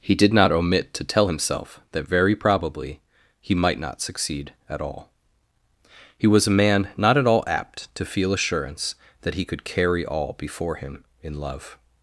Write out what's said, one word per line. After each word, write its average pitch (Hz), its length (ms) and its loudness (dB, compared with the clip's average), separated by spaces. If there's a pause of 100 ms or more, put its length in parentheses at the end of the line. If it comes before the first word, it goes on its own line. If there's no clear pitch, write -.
He 98 140 2
did 101 180 4
not 95 180 6
omit 85 440 0
to - 80 -8
tell 104 260 2
himself - 540 -6 (100)
that 76 160 -6
very 92 280 2
probably 80 680 -2 (400)
he - 120 -2
might 87 260 2
not 71 220 -8
succeed - 520 -6 (160)
at 73 120 -6
all. - 280 -8 (1080)
He 113 100 2
was 104 200 6
a 104 40 2
man 101 460 4
not 113 200 4
at 131 100 2
all 113 200 4
apt - 480 -6
to 90 100 -6
feel 95 280 -2
assurance 82 600 -4 (280)
that 80 120 -4
he 92 100 -4
could - 200 -8
carry 87 400 0
all 71 320 -4
before 80 380 -6
him - 280 -12 (180)
in 73 180 -10
love. 71 380 -10 (260)